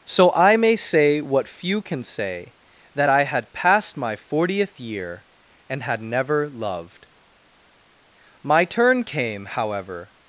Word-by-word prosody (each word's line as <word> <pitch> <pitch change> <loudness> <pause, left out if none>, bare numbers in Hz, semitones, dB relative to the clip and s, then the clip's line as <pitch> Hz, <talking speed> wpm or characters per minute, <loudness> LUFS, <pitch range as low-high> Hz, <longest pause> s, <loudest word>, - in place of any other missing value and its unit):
So 180 -2 +5
I 195 +6 +6
may 225 0 +4
say 150 -7 +3
what 135 -2 -1
few 195 +4 -4
can 165 -10 -8
say 90 -4 -6 0.4
that 145 0 +1
I 140 +1 +5
had 140 - -4
passed 195 +4 +3
my 110 -3 -5
fortieth 185 - -3
year, 95 -7 -10 0.4
and 130 +1 -7
had 115 -2 -4
never 135 +6 -2
loved. 100 -9 -10 1.3
"My 155 +4 +4
turn 245 +6 +2
came, 115 - -5
however. 95 -4 -7
140 Hz, 135 wpm, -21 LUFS, 110-180 Hz, 1.3 s, I